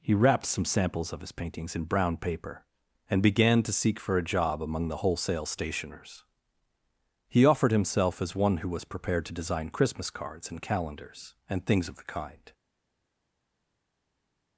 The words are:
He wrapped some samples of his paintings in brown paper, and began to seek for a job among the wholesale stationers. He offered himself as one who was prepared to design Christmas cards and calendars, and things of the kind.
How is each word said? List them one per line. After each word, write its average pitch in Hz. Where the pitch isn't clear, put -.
He 107
wrapped 120
some -
samples 87
of 78
his 85
paintings 82
in 82
brown 87
paper, 80
and 98
began 113
to 110
seek 110
for 95
a 87
job 80
among 80
the 78
wholesale 85
stationers. -
He 123
offered 143
himself 98
as 92
one 98
who 90
was 85
prepared 87
to -
design 82
Christmas -
cards 78
and -
calendars, 76
and 95
things 98
of 73
the -
kind. -